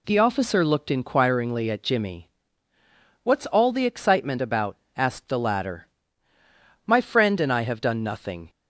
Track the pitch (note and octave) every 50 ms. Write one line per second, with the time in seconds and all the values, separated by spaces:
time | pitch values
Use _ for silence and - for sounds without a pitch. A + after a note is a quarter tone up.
0 | _ - G#3 G3+ A3 B3 - - B3 - - F#3+ E3+ D3+ D3+ C#3+ _ - C#3+ C3
1 | B2 - - C#3 B2+ B2+ B2+ B2 A#2 A#2+ A#2+ A#2 A2+ A2 G#2+ G#2 - - C3 A#2
2 | G#2+ F#2+ F2 E2+ F2 _ _ _ _ _ _ _ _ _ _ _ _ _ _ _
3 | _ _ _ _ _ A3+ C4+ - - - - G#3 A#3 B3+ A#3 C4 B3+ A#3+ _ -
4 | - G#3+ F#3+ F#3 - C#3+ C3 B2 B2+ A2+ A2+ A2 G#2+ G2+ - _ _ _ _ -
5 | C3 B2+ - - _ - C3+ B2 A#2+ A2 G#2 G2 F#2 F#2+ F2+ F2 - _ _ _
6 | _ _ _ _ _ _ _ _ _ _ _ _ _ _ _ _ _ - A3+ B3+
7 | B3 - - A#3 G#3+ G#3 G3+ F3+ D#3+ C3+ B2+ A#2+ A2+ A#2 A#2+ A2 - B2 A2+ A2+
8 | A2 G#2+ G#2 - - G2+ F2+ E2+ E2+ D#2+ _ _ _